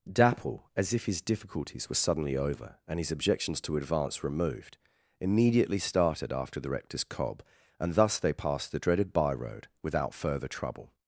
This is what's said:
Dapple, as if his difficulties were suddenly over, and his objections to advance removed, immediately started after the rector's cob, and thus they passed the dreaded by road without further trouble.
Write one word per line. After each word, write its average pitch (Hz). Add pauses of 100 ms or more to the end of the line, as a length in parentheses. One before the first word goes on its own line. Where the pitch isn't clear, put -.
(100)
Dapple, 117
as 98
if 113
his 92
difficulties -
were -
suddenly 76
over, 67
and 85
his 80
objections 80
to 78
advance 73
removed, 73 (420)
immediately 110
started 82
after 67
the 67
rector's -
cob, - (360)
and 87
thus 107
they 78
passed -
the 73
dreaded 92
by 73
road 57 (160)
without 76
further 69
trouble. - (160)